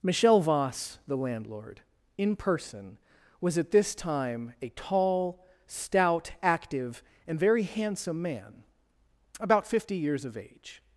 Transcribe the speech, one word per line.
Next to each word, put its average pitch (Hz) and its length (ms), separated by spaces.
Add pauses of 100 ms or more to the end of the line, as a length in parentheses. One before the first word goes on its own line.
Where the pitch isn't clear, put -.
Michel 202 380
Voss, 147 560 (100)
the 139 80
landlord, 110 680 (360)
in 202 180
person 104 640 (420)
was 175 180
at 170 140
this 208 220
time 123 680
a 127 80
tall, 185 800 (220)
stout, 170 640 (100)
active, 143 600 (240)
and 160 140
very 220 240
handsome 185 580
man, 110 420 (760)
about 208 260
fifty 214 300
years 147 280
of 113 140
age. - 440 (160)